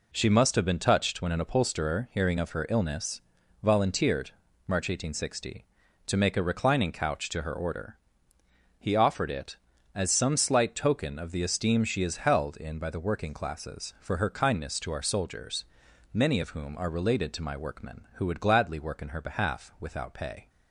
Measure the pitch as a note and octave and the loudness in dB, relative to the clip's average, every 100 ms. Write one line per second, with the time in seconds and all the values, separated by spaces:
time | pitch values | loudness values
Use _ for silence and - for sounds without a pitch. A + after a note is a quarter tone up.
0 | _ - A2+ G#2+ C3 - F2+ F2 - G#2 | _ 0 6 6 6 4 2 2 4 4
1 | - - F2 E2 E2 C3 B2 - D#2 E2+ | 4 -2 -2 0 0 0 0 0 -2 -2
2 | B2 G#2 F#2 E2+ E2 D#2+ - A2+ E2 D#2 | -2 0 2 2 -2 -4 0 0 0 -4
3 | - - _ _ _ _ G#2 G#2+ G2 - | -6 -10 _ _ _ _ 4 4 4 2
4 | D3 D2 C2+ _ _ _ - F2+ - F2 | 0 0 -4 _ _ _ -2 -2 -2 -6
5 | E2 D2+ D2+ - C#2+ - _ _ _ _ | -6 -6 -6 -6 -10 -12 _ _ _ _
6 | - G2 G2 G2 F2 E2+ B2+ C#3+ F2 - | -2 2 4 2 0 2 2 2 0 0
7 | D#2+ C#2 - E2+ D#2+ C#2+ E2+ - - - | -2 -2 -4 -6 -4 -4 -4 -6 -10 -18
8 | _ _ _ _ _ _ _ _ G#2+ G#2 | _ _ _ _ _ _ _ _ 2 6
9 | A#2+ - D#2+ C2+ - - _ _ _ G2 | 4 4 -4 -4 -8 -18 _ _ _ -2
10 | F#2+ - B2+ D3 - C3 A#2 - D3 C#3+ | 0 4 4 2 4 4 2 2 0 2
11 | D2 D2 E2+ F2+ F2 - A2 A2+ A2 - | -4 -6 -4 -2 -2 0 4 4 4 0
12 | F2+ - D3 A#2+ D2 - D#2 D#2 E2 E2 | -2 0 2 2 2 -6 -8 -6 -4 -4
13 | F2 G#2+ D#2+ C#2+ C#2+ - D2 - - - | -2 -4 -4 -6 -8 -8 -12 -12 -12 -14
14 | - F2 G#2 - C3+ G2 C#2+ - - D2+ | -4 0 0 2 0 0 -2 -6 -4 -4
15 | - G#2+ E2+ - - - - _ - - | -2 -2 -2 -8 -8 -10 -10 _ -20 -20
16 | - G2+ D3 A2+ - E2 C#2+ D2+ F2 E2 | -6 0 2 2 -2 -8 -8 -6 -4 -2
17 | G2 B2 D#2 - D#2 C#2+ D2+ - B1+ - | 0 0 -2 -6 -8 -6 -8 -10 -14 -16
18 | - - F#2 E2 G#2 A2+ F#2 D#2 D2+ D2+ | -20 -4 -4 0 4 4 4 -4 -6 -8
19 | D2+ D#2+ D2+ - F#2+ B1 - - D#2+ - | -8 -8 -6 -2 -2 -4 -12 -12 -10 -8
20 | B1 - C#2+ - _ _ _ | -10 -8 -10 -10 _ _ _